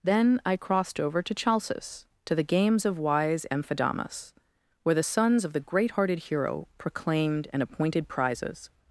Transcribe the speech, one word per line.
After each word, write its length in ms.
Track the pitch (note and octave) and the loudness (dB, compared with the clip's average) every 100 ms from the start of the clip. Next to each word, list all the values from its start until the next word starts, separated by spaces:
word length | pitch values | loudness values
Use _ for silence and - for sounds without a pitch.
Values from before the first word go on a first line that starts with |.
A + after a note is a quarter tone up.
Then 380 | F3+ G#3 A#3 B3 | 2 4 4 4
I 140 | F#3 F#3 | 2 -2
crossed 420 | - F#3+ F#3 - | 2 0 0 -4
over 220 | D3 E3 | -2 -2
to 140 | - | -4
Chalcis, 680 | G#3 - A3 - - - - - _ | -2 2 0 0 -8 -10 -18 -20 _
to 80 | - | -2
the 160 | D#3+ D3+ | -2 2
games 360 | F3 G#3 A3 | 2 4 2
of 120 | G3+ E3+ | 0 0
wise 480 | D3+ D3 D#3 D#3+ - | 2 2 2 -2 -2
Amphidamas 840 | C#3 D3 D3 - - - - - _ _ _ _ _ | -4 -2 -2 0 -2 -8 -10 -16 _ _ _ _ _
where 120 | E3 | 0
the 80 | D#3+ | 2
sons 420 | D#3+ - A3+ A#3+ | 2 2 4 2
of 80 | F3 | 0
the 80 | D3+ | -4
great 320 | C#3+ F3+ A3+ - | -2 0 0 0
hearted 220 | G3 E3+ | 0 -2
hero 480 | - D3+ C3 D2 - _ | -2 -2 -2 -4 -10 _
proclaimed 720 | - - - D#3+ D#3 D3+ D3 | -10 -6 -2 0 2 -2 -2
and 120 | C#3 | -4
appointed 440 | B2 - D#3 E3 D#3 | -4 -2 -2 0 -4
prizes. 600 | - B2+ A#2+ - - - _ _ | -2 -2 -2 -6 -10 -20 _ _